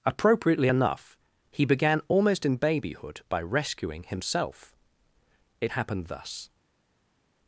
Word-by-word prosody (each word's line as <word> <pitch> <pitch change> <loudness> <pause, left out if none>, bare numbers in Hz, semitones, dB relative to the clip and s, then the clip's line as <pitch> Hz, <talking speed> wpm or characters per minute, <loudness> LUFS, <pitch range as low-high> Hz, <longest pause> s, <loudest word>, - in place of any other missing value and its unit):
Appropriately 165 - +4
enough 130 0 +1 0.3
he 145 - +1
began 155 +3 +3
almost 195 -1 +3
in 135 -3 +2
babyhood 150 +2 -3
by - - -2
rescuing 90 - -3
himself! 95 -9 -4 0.8
It - - -2
happened 90 -5 -4
thus. - - -10
140 Hz, 105 wpm, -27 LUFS, 105-160 Hz, 0.8 s, Appropriately